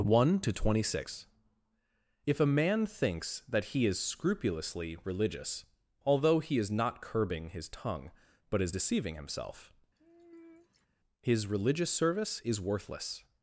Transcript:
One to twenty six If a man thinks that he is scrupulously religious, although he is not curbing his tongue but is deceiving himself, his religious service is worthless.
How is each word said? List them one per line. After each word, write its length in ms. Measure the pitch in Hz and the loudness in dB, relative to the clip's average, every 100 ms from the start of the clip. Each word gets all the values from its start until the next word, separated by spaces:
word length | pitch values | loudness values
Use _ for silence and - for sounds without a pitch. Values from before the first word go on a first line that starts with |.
One 380 | 104 113 135 196 | 6 6 6 4
to 120 | 123 | 0
twenty 520 | 101 110 110 104 80 | 2 4 4 2 -4
six 260 | 67 - - _ _ _ _ _ _ _ _ _ - | -6 -14 -16 _ _ _ _ _ _ _ _ _ -2
If 120 | 143 | 2
a 60 | |
man 400 | 147 143 165 220 | 4 4 4 2
thinks 560 | 220 - 113 82 - - - | -2 0 0 0 -6 -12 -2
that 240 | 110 - | -2 0
he 140 | 135 113 | 2 2
is 120 | 92 | 2
scrupulously 960 | - - 170 202 104 80 - 87 82 80 | -4 -2 -2 0 -2 -2 -6 -6 -6 -6
religious, 680 | 95 92 107 71 - - - _ _ _ | -6 0 0 0 -8 -10 -14 _ _ _
although 360 | - 139 156 165 | 0 4 4 2
he 200 | 156 131 | 2 0
is 120 | 101 | 2
not 300 | 107 120 - | 0 0 -4
curbing 480 | - 113 101 82 80 | -4 0 0 -2 -6
his 200 | 87 - | -10 -12
tongue 420 | - 120 82 67 - _ _ _ | -8 -6 -6 -8 -20 _ _ _
but 100 | 104 | 0
is 100 | 90 | 0
deceiving 460 | 90 - 233 107 | -2 0 0 -2
himself, 580 | 78 71 - 50 - - _ _ _ 330 339 339 330 330 330 _ _ _ _ _ _ | -8 -8 -8 -8 -12 -20 _ _ _ _ -20 -20 -20 -20 -20 _ _ _ _ _ _
his 240 | 127 113 101 | 2 2 2
religious 460 | 101 110 151 170 | 0 0 0 -2
service 480 | - 165 190 214 - | 0 0 0 -4 -6
is 180 | 120 107 | -4 -4
worthless. 680 | 92 104 - - - - _ _ | -2 -4 -4 -10 -10 -12 _ _